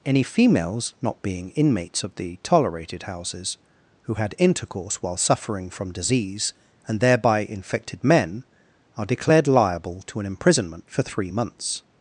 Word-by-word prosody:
Any 135 Hz, -1 st, +3 dB
females, 120 Hz, -, +2 dB
not 115 Hz, -4 st, -4 dB
being 95 Hz, -2 st, -6 dB
inmates 140 Hz, -, +1 dB
of -, -, -9 dB
the 85 Hz, +1 st, -8 dB
tolerated 90 Hz, -, +1 dB
houses, 90 Hz, -1 st, -6 dB, 0.5 s
who 115 Hz, -, -4 dB
had 110 Hz, -1 st, -4 dB
intercourse 180 Hz, -1 st, +1 dB
while 90 Hz, -1 st, -5 dB
suffering 105 Hz, -7 st, +1 dB
from 95 Hz, 0 st, -8 dB
disease, 100 Hz, +2 st, -1 dB, 0.3 s
and 110 Hz, -2 st, -3 dB
thereby 120 Hz, -3 st, +5 dB
infected 100 Hz, -2 st, -7 dB
men, -, -, +3 dB, 0.5 s
are -, -, -4 dB
declared 160 Hz, +5 st, +4 dB
liable 95 Hz, -, +2 dB
to -, -, -8 dB
an 100 Hz, -, -5 dB
imprisonment 95 Hz, -, +2 dB
for -, -, -1 dB
three 90 Hz, -, -5 dB
months. 115 Hz, +7 st, -4 dB
105 Hz, 145 wpm, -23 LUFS, 90-125 Hz, 0.5 s, thereby